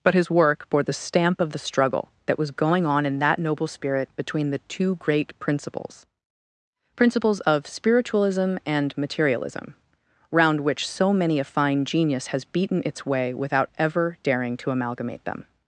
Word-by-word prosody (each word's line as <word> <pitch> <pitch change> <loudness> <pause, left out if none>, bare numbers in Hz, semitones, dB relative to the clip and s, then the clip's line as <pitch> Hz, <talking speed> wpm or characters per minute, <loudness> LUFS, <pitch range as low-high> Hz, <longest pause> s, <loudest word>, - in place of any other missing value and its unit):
But 180 - +5
his 180 -2 +3
work 165 -3 +3
bore 145 -1 +3
the 140 - -3
stamp 175 +4 +1
of 175 -4 0
the 150 - -7
struggle 135 -1 0 0.2
that - - 0
was 155 -2 -2
going 165 +6 +2
on 145 -1 +2
in 140 -1 -1
that 145 +4 +3
noble 160 -1 -2
Spirit 135 -4 -3
between 150 -2 -3
the 140 - -3
two 190 0 -1
great 150 -3 -1
principles 145 -2 -5 0.9
principles 235 -4 +3
of 150 -2 +2
Spiritualism 200 -5 +1
and 145 -2 -1
Materialism, 145 0 -2 0.6
round 160 -2 +5
which 145 -2 -1
so 190 +1 +1
many 165 -6 +2
a 135 - -2
fine 140 -1 +1
genius 145 -3 0
has 135 -2 -3
beaten 180 +3 -1
its - - -6
way 130 -2 -1
without 135 +1 0
ever 170 +2 0
daring 125 -3 -1
to 135 - -6
amalgamate 120 -2 -4
them. - - -8
150 Hz, 170 wpm, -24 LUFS, 140-175 Hz, 0.9 s, But